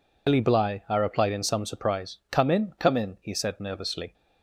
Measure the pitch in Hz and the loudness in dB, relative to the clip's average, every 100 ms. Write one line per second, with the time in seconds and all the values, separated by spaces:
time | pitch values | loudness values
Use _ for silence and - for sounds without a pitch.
0 | _ _ 143 139 120 117 104 98 - 107 | _ _ 2 2 4 4 2 -4 0 0
1 | 104 - 101 101 98 110 104 - 107 95 | 2 2 0 0 -2 -4 -4 -4 -2 -2
2 | 92 - _ - 135 185 208 - - 127 | -8 -18 _ 0 2 2 -2 0 2 2
3 | 101 92 - 95 107 98 101 95 92 - | -4 -8 -8 -4 -6 -6 -8 -6 -8 -8
4 | 87 _ _ _ | -10 _ _ _